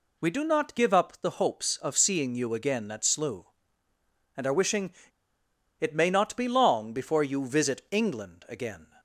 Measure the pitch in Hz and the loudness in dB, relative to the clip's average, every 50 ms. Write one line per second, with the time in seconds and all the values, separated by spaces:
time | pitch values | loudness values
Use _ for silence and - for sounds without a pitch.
0 | _ _ _ _ - 170 170 269 311 320 311 302 285 - - - 240 208 196 180 | _ _ _ _ -4 -2 -2 -2 0 0 0 0 0 -2 0 0 2 4 4 4
1 | 170 - - _ - 175 - - 196 165 - _ - - - - - 151 - - | 4 2 -6 _ -4 -4 0 0 0 0 0 _ -4 -6 -4 -4 -6 -2 0 2
2 | - - 196 165 139 127 120 123 123 113 113 113 113 139 135 120 107 104 107 110 | 2 2 2 0 0 -2 -2 -4 -2 -2 -4 -2 -2 -2 -2 -2 -4 -8 -8 -4
3 | - - - 147 151 143 107 90 - _ _ _ _ _ _ _ _ _ _ _ | -2 -2 -2 -2 -4 -6 -6 -8 -14 _ _ _ _ _ _ _ _ _ _ _
4 | _ _ _ _ _ _ _ - 131 135 139 180 190 - - 208 196 175 _ - | _ _ _ _ _ _ _ -6 -4 0 0 0 0 0 0 -2 -4 -6 _ -18
5 | - _ _ _ _ _ _ _ _ _ _ _ _ _ _ _ 160 156 151 156 | -20 _ _ _ _ _ _ _ _ _ _ _ _ _ _ _ -6 -4 2 2
6 | 165 180 185 196 214 - - - 247 247 240 262 254 202 131 110 110 113 113 131 | 2 4 4 2 2 2 -2 -4 -4 0 4 4 6 6 4 2 -2 -6 -6 -6
7 | 123 - 160 156 151 135 139 139 135 123 131 156 147 139 127 - _ _ 196 214 | -4 0 2 2 2 2 0 -4 -4 2 2 2 2 2 -2 -4 _ _ -2 0
8 | 233 208 139 107 101 92 85 87 - - 117 101 127 113 98 85 80 _ _ _ | 0 0 -2 -4 -10 -12 -14 -20 -16 -16 -10 -8 -8 -8 -8 -12 -20 _ _ _